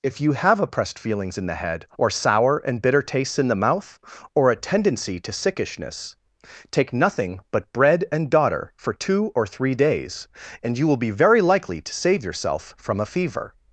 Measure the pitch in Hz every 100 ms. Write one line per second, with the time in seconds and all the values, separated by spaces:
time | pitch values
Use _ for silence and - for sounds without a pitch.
0 | 135 - 151 139 185 214 160 - 101 -
1 | 113 104 95 101 90 82 87 82 - -
2 | 117 - 131 107 123 147 - 120 127 139
3 | - 135 135 - 127 101 107 180 - -
4 | - - - - 131 113 - 202 202 120
5 | - 90 - - - 190 98 - 71 -
6 | - _ _ _ - - - - 131 120
7 | 185 - 92 95 _ 110 - 117 139 175
8 | - 151 151 156 135 78 - _ - 104
9 | - 143 107 - 107 - 131 131 147 92
10 | 64 - - - - - 117 120 156 135
11 | 113 101 180 233 175 196 - 82 - -
12 | 175 185 95 78 95 73 - - - 101
13 | 107 180 175 - 107 _ _